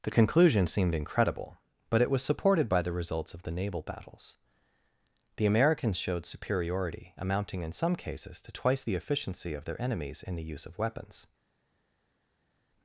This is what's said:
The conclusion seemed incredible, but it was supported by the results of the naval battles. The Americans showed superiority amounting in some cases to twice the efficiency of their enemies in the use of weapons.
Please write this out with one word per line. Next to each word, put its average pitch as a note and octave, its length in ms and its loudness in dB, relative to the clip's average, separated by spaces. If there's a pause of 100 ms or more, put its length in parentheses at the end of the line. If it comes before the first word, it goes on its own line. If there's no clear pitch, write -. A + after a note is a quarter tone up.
The - 80 -4
conclusion A#2 540 6
seemed F2 300 2
incredible, D2+ 640 0 (320)
but A2+ 100 4
it B2 80 4
was C3 140 0
supported E3+ 440 2
by F#2+ 140 4
the F2 100 -2
results E2+ 440 -4
of E2 80 -16
the E2+ 80 -4
naval F2+ 320 -2
battles. - 540 -12 (960)
The G#2+ 100 0
Americans A#2 520 4
showed F2 280 -2
superiority F2+ 920 -4
amounting F#2+ 460 -2
in E2 100 -4
some F3 240 0
cases - 460 -8
to - 100 -16
twice C3 320 -2
the G#2 120 -2
efficiency F2+ 600 -4
of D2 100 -8
their - 160 -6
enemies E2+ 420 -4
in F#2 160 -6
the E2 80 -6
use D#2 220 -8
of - 140 -14
weapons. - 480 -8 (1600)